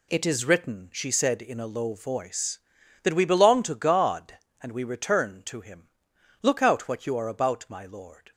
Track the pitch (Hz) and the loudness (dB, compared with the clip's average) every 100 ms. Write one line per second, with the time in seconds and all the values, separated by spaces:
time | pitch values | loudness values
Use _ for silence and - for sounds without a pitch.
0 | _ 165 170 131 123 175 - 101 90 - | _ -2 0 -2 2 2 0 -12 -12 -10
1 | 139 - 139 117 117 117 113 110 117 104 | -4 0 0 -2 -6 -10 -8 -6 -6 -6
2 | - 127 92 - - - _ _ _ _ | -8 -8 -8 -8 -8 -8 _ _ _ _
3 | 185 165 175 180 202 254 214 123 151 180 | 0 2 2 8 8 6 0 -2 2 4
4 | 147 82 - - _ _ 123 117 120 120 | 2 -2 -10 -20 _ _ -12 -10 -8 -8
5 | - 202 117 95 - 120 107 87 _ _ | 0 0 0 -8 -14 -14 -16 -20 _ _
6 | _ _ _ _ 240 277 254 139 - 123 | _ _ _ _ 0 4 2 2 -2 -6
7 | - 120 113 107 131 120 - 95 95 101 | -4 -4 -4 0 0 0 -8 -16 -14 -16
8 | 90 78 - | -18 -20 -20